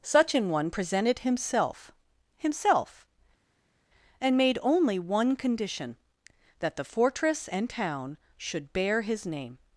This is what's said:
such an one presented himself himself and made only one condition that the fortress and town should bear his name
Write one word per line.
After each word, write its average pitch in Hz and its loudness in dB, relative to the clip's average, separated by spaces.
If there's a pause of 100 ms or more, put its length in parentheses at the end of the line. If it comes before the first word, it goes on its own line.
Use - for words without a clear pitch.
such 311 4
an 220 2
one 156 0
presented 202 0
himself - -2 (460)
himself - 0 (1160)
and 262 2
made 262 4
only 262 4
one 214 0
condition 214 -4 (640)
that - -4
the 143 -6
fortress 277 0
and 208 -4
town 147 -6 (180)
should 147 -8
bear 196 0
his 214 -4
name 135 -8 (200)